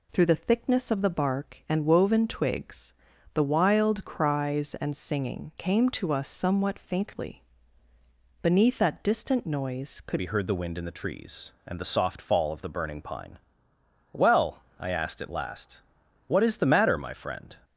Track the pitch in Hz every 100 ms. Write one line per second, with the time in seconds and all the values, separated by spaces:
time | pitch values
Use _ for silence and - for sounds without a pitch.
0 | _ - 170 165 - 226 - 247 - 202
1 | 196 165 143 131 - - - 156 147 165
2 | 196 220 226 - 135 - - - - _
3 | _ _ - - 139 156 190 214 214 202
4 | - - 151 147 147 147 147 - 147 143
5 | - 143 131 - 151 - 185 208 247 -
6 | 165 139 139 - 185 196 196 - - 185
7 | 202 - - - _ _ _ _ _ _
8 | _ _ _ _ 165 180 233 - 175 165
9 | 185 226 - 262 160 143 135 127 143 -
10 | - 165 87 104 95 90 87 85 85 -
11 | 98 50 80 - - _ - 87 - 113
12 | 92 - - 92 78 78 90 87 78 73
13 | - 62 50 - _ _ _ _ _ _
14 | _ - 208 208 82 - _ _ 92 87
15 | 80 - - 80 62 - - - _ _
16 | _ _ _ 170 226 - 131 165 208 80
17 | 64 - 69 67 - - _